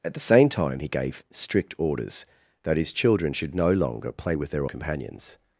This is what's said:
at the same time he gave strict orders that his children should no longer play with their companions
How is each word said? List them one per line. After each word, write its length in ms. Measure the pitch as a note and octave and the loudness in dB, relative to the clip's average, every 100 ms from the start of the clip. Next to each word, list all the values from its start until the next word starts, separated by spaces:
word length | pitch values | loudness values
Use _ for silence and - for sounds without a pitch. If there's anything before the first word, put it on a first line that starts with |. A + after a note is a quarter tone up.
at 100 | F2 | -8
the 60 | - | -2
same 300 | - A#2 C#3+ | 6 8 8
time 300 | G#2+ D2+ C2+ | 4 -2 -2
he 80 | D2 | -4
gave 360 | - C2+ - _ | -4 -4 -6 _
strict 440 | - - G2+ - - | -10 0 0 0 -4
orders 480 | D#2+ C2+ G1+ - - _ _ _ | -2 -2 -4 -6 -8 _ _ _
that 140 | E2 D#2+ | -2 0
his 140 | D#2 | 0
children 420 | - A#2+ G#2 D#2+ | 2 4 4 2
should 200 | C#2 D#2 | -4 -4
no 180 | F2+ F2 | 0 2
longer 400 | F#2+ C#2+ A1+ A#1 | 4 0 -4 -10
play 240 | - F2+ | -6 -4
with 160 | D#2 C#2+ | -2 -2
their 140 | D2 C#2 | -4 -4
companions 720 | - D2+ D2+ A1 - - - _ | -4 -6 -6 -8 -10 -14 -14 _